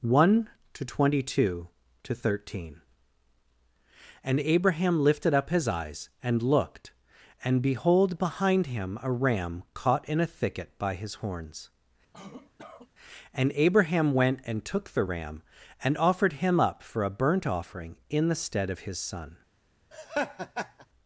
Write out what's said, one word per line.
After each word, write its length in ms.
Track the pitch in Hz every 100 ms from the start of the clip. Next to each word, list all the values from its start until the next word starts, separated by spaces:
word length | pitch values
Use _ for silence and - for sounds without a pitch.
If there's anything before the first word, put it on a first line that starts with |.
One 480 | 117 131 170 226 214 _ _
to 100 | -
twenty 560 | 131 - 143 143 131 -
two 280 | 104 87 85 _ _ _
to 140 | -
thirteen 680 | 120 113 101 - 98 82 78 _ _ _ _ _ _ _ _ _ _ _ - - -
And 160 | 135 135
Abraham 640 | 147 170 185 160 180 170
lifted 320 | 143 151 170
up 160 | 143 139
his 160 | 175 127
eyes, 420 | 85 78 76 - _
and 180 | 123 117
looked, 500 | 120 143 87 - - _ _ - - _
and 180 | 131 127
behold 560 | 135 123 170 180 196 175
behind 480 | 180 - 190 185
him 320 | 147 120 95 104
a 80 | 131
ram 500 | 123 131 107 87 87 -
caught 340 | - 127 139 -
in 100 | 156
a 60 |
thicket 460 | 165 - 107 - 85 _
by 160 | 98
his 180 | 90 107
horns: 560 | - 107 87 80 - - _ _ _ _ 185 196 - _ _ - - - _ - - -
and 200 | - 131
Abraham 580 | 139 160 202 160 170 151
went 280 | 131 127 131
and 220 | - 110 -
took 240 | 196 -
the 140 | -
ram, 420 | 95 87 78 78 _ - - -
and 120 | 131 151
offered 460 | 170 180 190 147
him 160 | 185 175
up 240 | 107 -
for 220 | - 113
a 60 | 101
burnt 360 | 98 135 185 135
offering 480 | 90 - 90 82 85 _
in 180 | 151 165
the 80 |
stead 340 | 160 - 104 95
of 120 | 92
his 180 | - 90
son. 380 | - 90 80 85 _ _ _ _ _ - - 294 262 - 180 - - _ - _